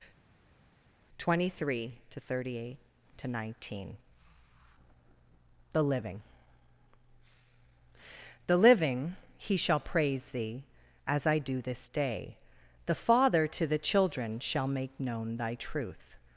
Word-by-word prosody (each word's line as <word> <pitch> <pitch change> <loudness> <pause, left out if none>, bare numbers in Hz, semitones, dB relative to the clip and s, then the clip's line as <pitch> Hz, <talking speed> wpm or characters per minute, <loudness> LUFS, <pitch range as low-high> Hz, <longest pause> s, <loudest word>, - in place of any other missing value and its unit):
Twenty 180 +1 +1
three 125 -5 -3 0.2
to - - -11
thirty 125 0 -4
eight 120 +3 -8 0.4
to 130 - -7
nineteen 110 -4 -7 1.8
The 155 - +3
living, 125 -8 -2 2.3
the 175 0 +6
living, 170 - +6 0.2
he 200 - -1
shall 150 -3 +4
praise 140 -4 -1
thee, 120 +2 -6 0.4
as 145 0 0
I 155 0 +5
do 130 -3 -4
this 125 -1 -4
day: 140 -7 -3 0.5
the - - +2
father 235 -9 +5
to 160 +2 -1
the 150 0 +1
children 150 - +1
shall 140 0 +1
make 135 0 -4
known 115 -3 -4
thy 115 0 -3
truth. 120 - -8
135 Hz, 110 wpm, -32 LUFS, 120-155 Hz, 2.3 s, the